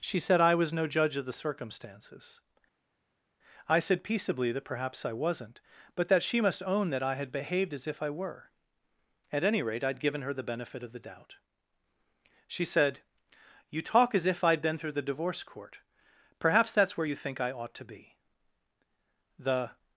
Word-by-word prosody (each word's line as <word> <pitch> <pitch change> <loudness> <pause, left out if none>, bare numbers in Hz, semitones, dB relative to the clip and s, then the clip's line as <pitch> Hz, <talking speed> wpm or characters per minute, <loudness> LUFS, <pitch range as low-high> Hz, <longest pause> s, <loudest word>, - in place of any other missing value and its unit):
She 185 - -1
said 175 0 +4
I 170 0 +7
was 170 -2 +1
no 160 -1 0
judge 155 -1 +2
of 140 -2 -4
the 125 - -4
circumstances. 140 -7 -7 1.3
I 160 +1 +6
said 180 +2 +3
peaceably 135 - 0
that 135 +2 -6
perhaps 130 -1 -5
I - - -3
wasn't, 120 -4 -4 0.3
but 175 0 -1
that 185 -3 +6
she 235 - +3
must 195 -3 +2
own 190 -1 0
that 130 -2 -2
I 135 0 -1
had 140 -2 -7
behaved 180 +5 -2
as 140 +1 -5
if 150 - -6
I 150 - -1
were. 180 +5 -8 0.8
At 145 +3 -1
any 210 +2 +3
rate 115 +3 -4
I'd 135 0 -1
given 145 -1 -1
her 140 +2 -3
the 130 -2 -7
benefit 120 +1 -7
of 115 - -12
the 125 - -11
doubt. - - -17 1.1
She 175 - -2
said," 140 -4 +3 0.7
You 160 +1 -4
talk 240 +4 +5
as 185 -3 +3
if 180 -1 +1
I'd 165 -2 +5
been 160 0 0
through 155 -1 -6
the 145 - -1
Divorce 150 +6 -3
Court. - - -17 0.6
Perhaps 225 +7 +5
that's 200 -3 +4
where 160 - -1
you 145 -2 -2
think 135 -2 -7
I 125 0 0
ought 120 -2 -9
to - - -10
be. - - -19 1.2
The 130 -2 -2
150 Hz, 185 wpm, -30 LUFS, 130-175 Hz, 1.3 s, I